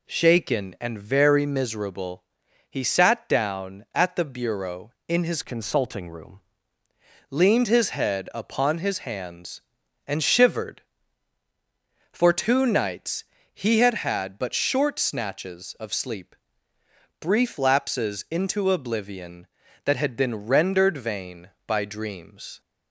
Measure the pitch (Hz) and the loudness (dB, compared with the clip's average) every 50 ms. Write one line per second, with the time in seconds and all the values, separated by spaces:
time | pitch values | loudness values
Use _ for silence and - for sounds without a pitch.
0 | _ - - - - 165 170 180 - - 123 107 98 95 - _ - 120 113 104 | _ -8 -4 4 6 6 6 6 4 0 -2 -2 -2 -8 -10 _ -8 -6 -6 -8
1 | 101 104 127 139 147 147 147 143 143 143 139 135 131 113 110 107 104 101 90 98 | -4 0 2 4 6 6 6 4 2 0 0 -2 -2 -2 -2 -4 -4 -6 -4 -6
2 | 92 90 90 - _ _ _ _ _ _ _ _ _ _ _ 139 127 - - - | -6 -6 -8 -10 _ _ _ _ _ _ _ _ _ _ _ -4 -2 2 4 6
3 | 180 196 240 - _ _ 143 123 110 101 98 95 95 95 98 98 107 _ - 139 | 6 6 6 2 _ _ 2 2 2 0 -2 -4 -6 -8 -12 -14 -18 _ 0 0
4 | 180 185 _ - 165 143 123 123 120 117 107 98 95 92 90 90 98 110 _ _ | 0 2 _ -4 -4 -4 -4 -4 -2 -2 -2 -2 -4 -4 -6 -8 -12 -18 _ _
5 | _ - 170 175 175 165 170 - - - 123 117 107 - - 147 127 - - 104 | _ -2 0 0 0 0 -4 -4 -4 -6 -6 -6 -4 0 0 0 0 0 -4 -8
6 | 90 85 82 82 82 85 92 98 _ _ _ _ _ _ _ _ _ _ _ _ | -8 -8 -10 -12 -14 -14 -20 -20 _ _ _ _ _ _ _ _ _ _ _ _
7 | _ _ _ _ _ _ 135 147 180 196 220 247 247 190 226 240 226 - - - | _ _ _ _ _ _ 2 4 4 6 6 4 4 4 4 2 2 2 -2 0
8 | 123 104 98 95 95 - - 117 107 - - - 135 147 160 165 170 202 190 - | 0 0 0 -2 -4 -6 -8 -10 -10 -6 -2 0 0 0 0 0 -2 -4 -4 -4
9 | - 127 110 95 92 87 87 85 87 - - - _ _ _ _ _ _ _ _ | -6 -6 -6 -6 -6 -8 -10 -12 -14 -14 -16 -16 _ _ _ _ _ _ _ _
10 | _ - 147 160 151 - - - 247 226 135 120 95 - - - _ _ _ _ | _ -4 -2 -2 0 2 6 6 6 6 6 -2 -6 -6 -10 -18 _ _ _ _
11 | _ _ _ _ _ _ _ _ _ _ _ _ _ _ _ _ _ _ _ _ | _ _ _ _ _ _ _ _ _ _ _ _ _ _ _ _ _ _ _ _
12 | _ _ _ - 175 175 170 - - - 247 262 269 254 202 143 110 98 90 95 | _ _ _ 4 4 4 4 2 0 2 2 2 2 2 2 2 0 0 -4 -6
13 | _ - - - - _ _ _ _ _ _ - - 214 233 214 240 247 233 - | _ -8 -8 -8 -8 _ _ _ _ _ _ -4 0 2 4 4 4 2 2 0
14 | - 143 110 101 95 95 98 _ 127 120 - - - - - 262 285 294 285 - | -4 -2 -2 -2 -4 -6 -4 _ -4 -4 -2 -4 -2 0 0 2 0 0 0 -2
15 | - - - 131 110 101 95 - - 95 87 87 92 - - _ 110 104 - - | -4 -2 -2 -2 -4 -4 -6 -8 -10 -10 -10 -10 -12 -14 -10 _ -8 -6 -4 -4
16 | - 127 113 98 87 _ - _ _ _ _ _ _ _ _ _ _ _ _ _ | -4 -4 -6 -6 -8 _ -20 _ _ _ _ _ _ _ _ _ _ _ _ _
17 | _ _ _ _ - 165 202 233 247 233 - - 135 131 135 143 - - - 127 | _ _ _ _ 0 2 2 2 2 0 0 0 2 4 4 4 2 -2 -4 -2
18 | 113 104 104 101 - _ 165 170 190 185 - 208 196 190 190 165 127 123 113 107 | -2 -2 -2 -6 -8 _ -4 -4 -2 -2 -2 -2 0 0 0 0 -2 -4 -4 -4
19 | 98 98 98 92 90 87 87 87 87 _ _ _ _ _ _ _ _ - 147 127 | -4 -8 -10 -10 -10 -12 -12 -16 -20 _ _ _ _ _ _ _ _ -2 0 0
20 | 147 135 117 117 135 123 117 104 104 110 131 147 170 190 190 190 190 196 175 139 | 0 -4 0 0 0 0 0 -6 0 2 2 4 4 4 2 2 2 2 0 -2
21 | 110 117 107 98 92 90 90 87 87 92 _ _ _ - 110 107 104 104 101 107 | -4 -4 -4 -4 -8 -10 -14 -16 -18 -20 _ _ _ -2 -2 -2 -2 -4 -6 -6
22 | 110 107 98 90 82 90 95 - - - - - _ _ _ _ _ _ | -6 -6 -6 -8 -12 -16 -18 -16 -16 -16 -16 -18 _ _ _ _ _ _